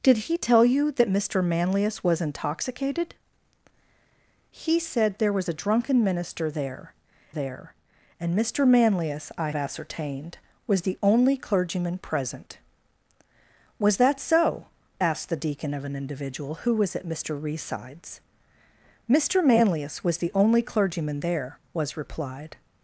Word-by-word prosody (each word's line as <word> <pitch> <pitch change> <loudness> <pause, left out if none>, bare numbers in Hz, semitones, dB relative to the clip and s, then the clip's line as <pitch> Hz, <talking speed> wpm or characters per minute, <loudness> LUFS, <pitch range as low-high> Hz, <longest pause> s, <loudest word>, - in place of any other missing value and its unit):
"Did 260 -3 +7
he 330 +11 -1
tell 235 -7 +6
you 285 +5 +3
that 240 -4 +3
Mister 195 0 +1
Manlius 185 +5 0
was 175 -1 +2
intoxicated?" 255 - -3 1.4
"He 330 +1 0
said 225 - 0
there 210 -2 +2
was 190 -2 -1
a 170 - -1
drunken 235 - +2
minister 175 -5 -2
there 140 -4 -7 0.4
there, 135 -4 -7 0.4
and 170 0 -2
Mister 230 +7 +1
Manlius, 185 - +3
I 160 -2 -2
ascertained, 150 +1 -6 0.3
was 195 -5 +2
the 190 0 -3
only 245 +7 +5
clergyman 180 -5 -1
present." 130 -8 -5 1.2
"Was 205 -1 +3
that 270 +3 +5
so?" 330 +3 +2 0.3
asked 165 -5 0
the 165 - -1
deacon 145 -1 -4
of 140 0 -6
an 140 0 -6
individual 140 +1 -6
who 235 +7 0
was 210 -5 0
at - - -7
Mister 160 -2 -4
Reeside's. 150 0 -8 0.9
"Mister 310 +8 +4
Manlius 205 - +3
was 170 -2 +1
the 170 -1 -3
only 220 +4 +5
clergyman 175 -11 -1
there," 155 -6 -3 0.2
was 155 -3 -2
replied. 150 -1 -8
180 Hz, 135 wpm, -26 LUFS, 150-230 Hz, 1.4 s, Did